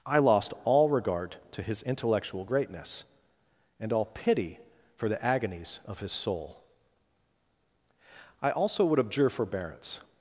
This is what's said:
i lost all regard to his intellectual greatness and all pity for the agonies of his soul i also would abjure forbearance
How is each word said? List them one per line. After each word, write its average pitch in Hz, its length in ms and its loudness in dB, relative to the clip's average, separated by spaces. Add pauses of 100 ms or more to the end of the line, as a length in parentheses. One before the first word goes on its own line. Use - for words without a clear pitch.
i 143 120 2
lost 117 360 6 (100)
all 143 260 6
regard 92 460 -2 (160)
to - 100 -10
his 107 220 -6
intellectual 107 640 -2
greatness 101 600 -4 (760)
and 110 120 -6
all 110 140 2
pity 110 540 -2 (360)
for 113 140 -2
the - 160 -2
agonies 107 600 -2
of 104 140 -10
his 101 120 -6
soul 82 500 -6 (1800)
i 139 100 0
also 202 340 2
would 156 140 4
abjure 127 300 2
forbearance 92 720 -6 (200)